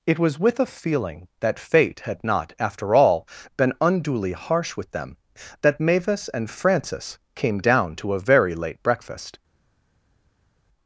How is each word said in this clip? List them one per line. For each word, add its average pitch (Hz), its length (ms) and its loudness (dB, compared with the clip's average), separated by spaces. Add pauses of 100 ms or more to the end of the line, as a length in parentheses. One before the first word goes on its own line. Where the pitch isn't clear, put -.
It 160 100 2
was 160 220 0
with 226 200 0
a 262 60 2
feeling 92 600 -6 (140)
that 110 180 -2
Fate - 460 2
had 101 180 -4
not, 95 340 0
after 104 380 -2
all, 101 320 6 (280)
been 131 240 2
unduly 147 520 0
harsh 160 440 -4
with 95 140 -10
them 69 280 -8 (440)
that 147 180 2
Mavis 180 500 0
and 113 200 -6
Francis - 720 -2 (160)
came 107 240 -2
down 98 380 2
to 98 160 -4
a 98 60 -2
very 98 360 4
late 82 260 -8
breakfast. - 560 -4 (1500)